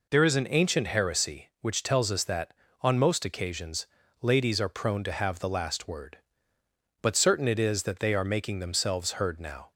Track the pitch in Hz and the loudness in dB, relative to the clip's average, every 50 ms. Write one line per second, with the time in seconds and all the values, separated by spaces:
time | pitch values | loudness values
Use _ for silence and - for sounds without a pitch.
0 | _ _ - 143 160 165 135 135 127 - 139 156 180 180 - 165 117 - 98 107 | _ _ 4 4 4 6 4 2 0 2 2 2 2 4 2 0 -2 0 0 0
1 | 98 90 80 - - - 73 67 - _ _ _ - 117 104 - - - 135 131 | 0 2 0 -2 -2 -2 -6 -14 -16 _ _ _ -6 -4 -4 -2 -2 0 2 2
2 | 120 98 101 90 - - 95 85 82 _ _ _ _ _ _ _ - 127 127 123 | 2 0 -2 -2 -2 -2 -2 -4 -4 _ _ _ _ _ _ _ 2 2 4 6
3 | 131 170 170 - - 98 - - 98 90 85 - 87 82 80 - - _ _ _ | 4 4 2 0 -4 -6 -4 -4 -4 -4 -4 -6 -8 -6 -8 -8 -8 _ _ _
4 | _ _ _ _ - 117 127 135 127 120 107 101 107 95 _ - - 113 104 101 | _ _ _ _ 2 2 2 4 2 2 0 0 -2 -2 _ -2 -2 0 0 0
5 | 98 98 87 - 104 98 90 - - 95 95 90 85 82 - - - - 82 73 | -2 -4 -4 -2 -2 -2 -2 -2 -4 -2 -2 -2 -4 -4 -6 -8 -8 -10 -10 -10
6 | 69 71 - - _ _ _ _ _ _ _ _ _ _ _ _ _ _ _ _ | -12 -16 -20 -20 _ _ _ _ _ _ _ _ _ _ _ _ _ _ _ _
7 | - 113 104 - - 180 196 156 143 120 110 107 113 107 107 98 - - 95 - | -2 0 2 4 4 4 4 4 2 0 2 2 2 2 2 0 -2 -4 -2 0
8 | - 107 104 98 95 98 104 107 - - 104 92 90 87 87 - - 107 92 90 | 0 2 2 2 2 0 0 -2 -2 -4 -6 -4 -4 -2 -2 -2 0 0 -2 -2
9 | 85 - - - 101 90 80 82 85 76 69 65 - - _ | -2 -6 -2 -2 -2 -2 -2 -6 -10 -12 -12 -12 -16 -18 _